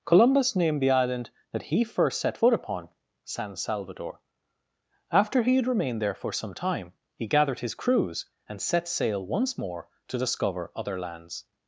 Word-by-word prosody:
Columbus 250 +7 +6
named 160 -5 +2
the 135 - +4
island 125 -2 +2 0.2
that - - -4
he 170 +10 +2
first 225 - +1
set - - -1
foot 240 +2 +5
upon 90 - -2 0.4
San 100 -2 -6
Salvador. 100 -4 -5 0.9
After 210 +7 +4
he 255 +2 +4
had 255 -2 +2
remained 130 - 0
there 100 -2 0
for - - -6
some - - -4
time 90 -1 -3 0.2
he 115 - -5
gathered 145 +2 +3
his 120 -2 -4
crews 245 - 0 0.2
and 105 -2 -10
set 175 0 +1
sail 105 - -1
once 250 - -1
more 85 -3 -6 0.2
to - - -4
discover - - -1
other 95 -2 -4
lands. 85 -1 -8
130 Hz, 170 wpm, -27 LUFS, -, 0.9 s, Columbus